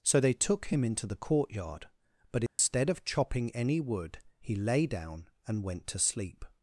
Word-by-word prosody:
So 145 - +7
they 135 -2 +5
took 205 +9 +2
him 145 -5 +1
into 115 -1 -1
the 105 - -6
courtyard, 110 - -2 0.4
but 125 - -1
instead 125 +3 +3
of 185 - -2
chopping 125 -5 0
any 125 +8 0
wood 105 - -5 0.2
he 110 - -5
lay 120 +10 +2
down 80 - -9 0.2
and 110 -2 -3
went 90 -3 -7
to - - -5
sleep. 90 -4 +1
120 Hz, 180 wpm, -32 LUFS, 100-135 Hz, 0.4 s, So